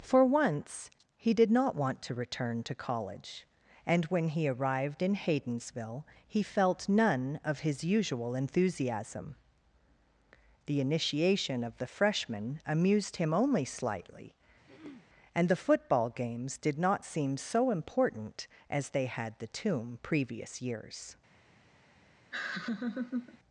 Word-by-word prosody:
For 260 Hz, 0 st, +7 dB
once, 260 Hz, -, +2 dB, 0.3 s
he 230 Hz, -, +2 dB
did 230 Hz, -1 st, +6 dB
not 255 Hz, +2 st, +4 dB
want 135 Hz, -3 st, -1 dB
to 130 Hz, -, -6 dB
return 120 Hz, -1 st, -4 dB
to -, -, -6 dB
college, -, -, -7 dB, 0.4 s
and 170 Hz, +1 st, +4 dB
when 165 Hz, -1 st, +1 dB
he 160 Hz, -1 st, 0 dB
arrived 135 Hz, +3 st, -1 dB
in 190 Hz, +2 st, +3 dB
Haydensville 120 Hz, -, -3 dB, 0.2 s
he 215 Hz, -2 st, +1 dB
felt 185 Hz, -1 st, +1 dB
none 155 Hz, -, +4 dB
of 150 Hz, -3 st, -2 dB
his 150 Hz, -2 st, -2 dB
usual 160 Hz, -, +1 dB
enthusiasm. 135 Hz, -, -1 dB, 1.3 s
The 145 Hz, -1 st, 0 dB
initiation 155 Hz, -1 st, +2 dB
of 115 Hz, -1 st, -8 dB
the 125 Hz, -, -5 dB
freshmen 135 Hz, -, 0 dB
amused 185 Hz, +7 st, +3 dB
him 160 Hz, -3 st, +1 dB
only 250 Hz, +8 st, +3 dB
slightly, -, -, -7 dB, 1.0 s
and 170 Hz, +1 st, +4 dB
the 185 Hz, -, +5 dB
football 295 Hz, -, +3 dB
games 125 Hz, +2 st, -6 dB
did 150 Hz, -1 st, -1 dB
not 185 Hz, +3 st, +2 dB
seem 140 Hz, -4 st, -2 dB
so 230 Hz, -, +2 dB
important 165 Hz, -, -1 dB, 0.2 s
as 145 Hz, -2 st, -2 dB
they 135 Hz, -2 st, 0 dB
had 115 Hz, -2 st, -6 dB
the 115 Hz, -, -9 dB
tomb 120 Hz, -, -3 dB
previous 130 Hz, -7 st, -3 dB
years. 120 Hz, -3 st, -8 dB
150 Hz, 125 wpm, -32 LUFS, 125-190 Hz, 1.3 s, For